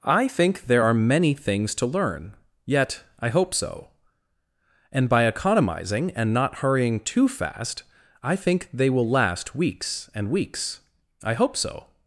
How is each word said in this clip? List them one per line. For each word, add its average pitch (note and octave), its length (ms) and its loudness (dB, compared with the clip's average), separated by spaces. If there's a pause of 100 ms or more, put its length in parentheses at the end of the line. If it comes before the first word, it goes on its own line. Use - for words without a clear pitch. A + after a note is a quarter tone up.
I G#3 240 2
think F#3+ 420 0
there A#2+ 160 6
are A2+ 120 4
many C#3 400 4
things G#2 420 -2
to B2 100 -2
learn G#2 500 -4 (300)
yet C3+ 380 -2 (160)
I A#2 100 -2
hope F3+ 240 0
so; - 360 -8 (1000)
and C3 180 0
by A#2 160 4
economizing A2 880 0
and A2 200 0
not B2+ 280 0
hurrying B2+ 400 0
too C4 280 2
fast - 560 -6 (380)
I F3 140 -2
think F3+ 360 0
they C3+ 180 2
will B2+ 180 2
last A2+ 480 0
weeks - 580 -4
and G#2 160 -4
weeks. - 520 -4 (420)
I A2+ 100 -2
hope G3+ 220 0
so. - 320 -8 (180)